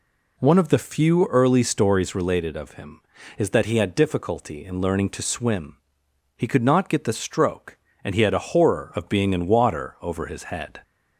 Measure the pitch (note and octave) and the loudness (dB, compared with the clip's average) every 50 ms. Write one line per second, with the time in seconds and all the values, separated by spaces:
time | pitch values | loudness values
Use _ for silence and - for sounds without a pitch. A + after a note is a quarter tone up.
0 | _ _ _ _ _ _ _ _ B2 C3+ E3 F#3+ F3 - D3+ B2 - - - - | _ _ _ _ _ _ _ _ 4 6 6 6 4 4 0 0 0 -6 -2 0
1 | D3+ D#3+ E3+ F3 F#3 - - B2+ B2+ B2+ B2+ B2+ A#2+ - - - G#2+ G2 G2+ F#2+ | 2 4 4 2 2 2 2 4 4 6 4 4 2 0 0 0 2 2 2 2
2 | F#2 - - G2 F2 F2+ F2+ F2+ E2 D#2+ D2+ D#2 D2 - - - - A2 A#2 _ | 0 -2 -4 -4 -2 0 0 0 -2 -4 -8 -8 -12 -12 -16 -18 -18 -18 -20 _
3 | _ _ _ - - - - - A2 - - A#2+ G2 G#2+ A2+ A2 G#2 F#2 - - | _ _ _ -20 -20 -20 -6 -6 -4 0 2 0 0 2 0 0 0 0 2 0
4 | D3+ D3+ - B2+ - - F2 - _ - - D2 F2+ F#2+ F#2 F#2 F#2 F#2 F#2+ F#2+ | 0 2 0 -6 -6 -6 -10 -10 _ -14 -14 -14 -12 -8 -6 -2 0 0 0 0
5 | G2 F#2+ - - - - - - A#2+ A#2+ A2 F#2 D2+ C#2+ - _ _ _ _ _ | -2 -2 -4 -8 -8 -8 -6 -4 -2 -2 -2 -4 -6 -12 -20 _ _ _ _ _
6 | _ _ _ _ _ _ _ _ B2 A#2 - B2+ A#2 C3+ D3+ F#3 G3 - - D3 | _ _ _ _ _ _ _ _ -6 -2 0 0 2 2 2 2 0 -2 -4 -4
7 | - - A2 - - - - D#3+ D3+ G#2+ - - _ - - _ _ _ _ _ | -2 -6 -6 -6 -10 -8 0 0 0 0 0 -6 _ -20 -20 _ _ _ _ _
8 | _ G#2+ F#2 A2 A2 G2+ F#2+ E2+ - - - F3 E3+ C3 F#2+ D2+ C#2 - - F2+ | _ -4 0 2 2 2 2 -2 -4 0 2 4 4 4 2 0 -6 -8 -10 -10
9 | F2 _ G2+ G2+ G2 G2 F#2+ F2+ F2 F2 A2 A#2 B2 A#2 E2 C#2+ C2 C2+ - _ | -6 _ 0 0 2 0 0 -2 2 2 4 4 4 2 0 -2 -8 -10 -14 _
10 | - F2 E2 D#2 D2 - E2+ - - - F2+ D#2+ D2 - _ - _ _ _ _ | -8 -8 -6 -6 -8 -8 -10 -14 -10 -10 -10 -10 -10 -12 _ -20 _ _ _ _
11 | _ _ _ | _ _ _